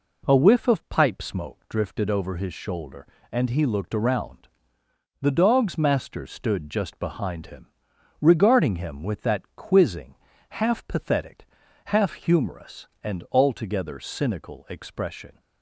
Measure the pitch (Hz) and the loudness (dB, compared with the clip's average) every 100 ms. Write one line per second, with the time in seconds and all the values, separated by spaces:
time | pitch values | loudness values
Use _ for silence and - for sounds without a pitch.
0 | _ _ - 135 160 240 - 214 _ - | _ _ 2 6 6 6 2 -2 _ 0
1 | 143 95 - 92 76 - _ 110 104 - | 0 0 -8 -6 -8 -12 _ -2 -2 -2
2 | 101 101 92 87 95 - - 87 71 69 | -2 -2 -2 -4 -6 -6 -6 -6 -8 -14
3 | - _ _ 120 127 127 143 104 92 110 | -18 _ _ -4 0 0 0 0 -2 -2
4 | 117 123 60 65 _ _ _ _ _ _ | 0 -2 -4 -14 _ _ _ _ _ _
5 | _ _ 139 139 190 262 214 - 151 139 | _ _ -2 2 4 4 0 0 2 2
6 | - 87 - - 120 98 76 104 92 _ | -2 -12 -12 -6 -2 -2 -2 -6 -6 _
7 | 82 - 98 85 80 71 - _ _ _ | -8 -4 -6 -6 -10 -16 -20 _ _ _
8 | _ _ 151 165 202 254 147 87 85 71 | _ _ 4 6 6 6 2 0 -6 -6
9 | 87 107 123 104 _ - - 190 147 85 | -6 -2 -2 -2 _ -20 2 4 4 0
10 | 64 _ _ _ _ - 226 233 - 160 | -14 _ _ _ _ -4 -2 -2 -4 -6
11 | - 107 80 - - _ _ _ - 208 | 0 -2 -2 -20 -20 _ _ _ -2 0
12 | 202 - - 165 107 62 - - - _ | 0 -2 2 2 2 -6 -18 -20 -20 _
13 | 107 92 - 127 139 117 104 101 78 69 | -6 -6 0 2 2 0 -4 -4 -4 -10
14 | - - 139 90 - 69 - 90 - - | -12 -4 -4 -4 -8 -16 -12 -12 -12 -8
15 | 90 - - _ _ _ | -8 -8 -18 _ _ _